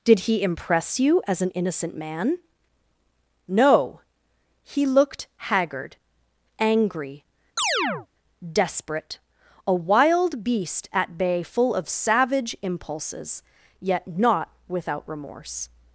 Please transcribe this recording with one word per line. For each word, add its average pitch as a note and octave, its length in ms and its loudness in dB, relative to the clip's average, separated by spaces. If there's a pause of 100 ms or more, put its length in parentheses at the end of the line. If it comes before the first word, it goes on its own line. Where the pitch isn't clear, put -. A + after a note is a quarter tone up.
Did G#3+ 160 8
he A3 200 0
impress E3+ 580 -2
you D4 280 4
as F#3 160 0
an F#3 80 0
innocent F3 440 -4
man?"" E3 440 -2 (1080)
No! G3 540 4 (640)
He C#4+ 240 -2
looked C#4 400 2 (100)
haggard, E3+ 580 -4 (640)
angry, G3 680 0 (1200)
desperate, E3 760 -4 (480)
a F#3+ 60 4
wild C4+ 680 4
beast G#3 500 -4
at F3+ 240 -2
bay, F3 280 0
full A#3+ 280 0
of F#3 160 -4
savage A3+ 760 0
impulses, D#3 800 -8 (360)
yet F#3 280 -2
not F3+ 480 0 (100)
without E3 420 -6
remorse. - 600 -12 (240)